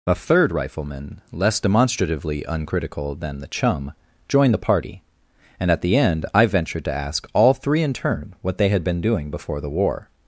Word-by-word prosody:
A - - +4
third - - +3
Rifleman, 70 -2 -6
less 105 +5 +1
demonstratively 95 - +1
uncritical 75 -2 -4
than 75 -2 -8
the 70 - -11
chum, 70 +2 -1 0.4
joined 140 -4 +4
the - - +1
party; 95 -2 -1 0.6
and 90 - -1
at 85 - +2
the 90 +9 +2
end 85 - +2
I 115 +3 +7
ventured 90 -6 -2
to - - -2
ask 70 0 -4
all 120 +5 +7
three 150 +4 0
in 145 -3 0
turn - - -4
what 95 +1 -4
they 100 -2 +4
had 95 -5 0
been 85 -1 -1
doing 85 -8 0
before 75 0 -6
the 75 0 -7
war. - - -1
85 Hz, 185 wpm, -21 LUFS, 75-110 Hz, 0.6 s, I